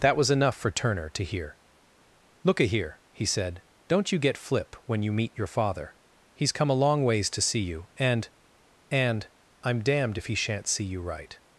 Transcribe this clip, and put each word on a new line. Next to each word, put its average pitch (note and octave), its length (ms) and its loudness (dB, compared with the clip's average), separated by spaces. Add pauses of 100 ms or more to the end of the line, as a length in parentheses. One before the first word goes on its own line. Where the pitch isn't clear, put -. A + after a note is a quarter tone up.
That C3+ 160 4
was C3+ 140 2
enough C#3 240 4
for - 160 -2
Turner F2+ 400 -2
to - 120 -6
hear. E2+ 360 -6 (840)
"Look F3+ 160 2
a D3+ 60 6
here," F#2+ 360 -2 (100)
he - 140 -4
said, F2+ 360 -2 (260)
"don't G3 240 2
you F#3+ 60 2
get C3+ 180 2
flip - 400 -2 (120)
when G#2+ 160 0
you G#2+ 80 0
meet A2+ 260 -2
your G#2 120 -4
father. F#2+ 460 -2 (400)
He's - 200 -2
come D3 160 0
a C3+ 40 4
long C#3+ 300 4
ways A2 260 2
to - 120 -4
see - 180 0
you, F2 280 -6 (100)
and B2 320 0 (600)
and B2 380 0 (340)
I'm A#2+ 220 -2
damned C3 320 2
if F#2 120 -8
he A2 80 -4
shan't G#2 320 -4
see - 180 -4
you F#2 160 -6
right. D#2+ 380 -10 (200)